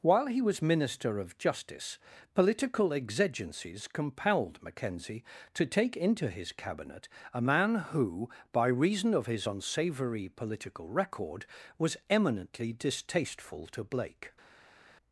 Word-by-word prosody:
While 185 - +7
he 260 -1 +1
was 205 -8 +2
minister 140 -9 +2
of 85 -3 -8
Justice, - - -3 0.3
political 210 - +4
exigencies 110 - -2
compelled 150 - 0
Mackenzie 110 +6 -7 0.3
to 170 - +2
take 230 +4 +2
into 205 +6 +2
his 90 -4 -7
Cabinet - - -10 0.3
a 125 - -1
man 165 - +5
who, 125 - -1 0.2
by 120 0 +4
reason 185 - +4
of - - +2
his 115 -3 -1
unsavoury 115 - -2
political 110 -3 -8
record, - - -3 0.3
was 160 -1 +1
eminently 115 - +2
distasteful 115 0 -3
to - - -8
Blake. - - -6
145 Hz, 120 wpm, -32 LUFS, -, 0.3 s, While